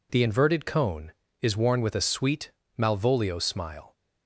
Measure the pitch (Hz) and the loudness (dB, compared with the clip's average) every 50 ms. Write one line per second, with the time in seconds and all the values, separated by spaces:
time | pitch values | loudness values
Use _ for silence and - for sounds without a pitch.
0 | _ _ - 123 120 113 101 123 143 156 170 151 - - - 165 139 101 82 76 | _ _ 2 2 2 4 4 4 4 4 2 0 -2 -2 0 0 0 0 -2 -6
1 | 76 78 - _ _ _ _ _ - 117 95 107 113 120 123 123 113 107 - 101 | -10 -14 -18 _ _ _ _ _ -2 -2 0 2 2 2 2 2 0 0 -2 -2
2 | - - - - 135 135 151 151 - - _ _ _ _ _ - 113 110 107 98 | -2 -2 -2 0 0 -2 -2 -2 -8 -16 _ _ _ _ _ -2 0 0 0 2
3 | 101 123 135 123 107 95 87 85 - - - 98 85 78 76 76 - - _ _ | 2 2 2 2 0 -2 -2 -2 -4 -4 -4 -6 -8 -8 -10 -14 -18 -20 _ _
4 | _ _ _ _ _ | _ _ _ _ _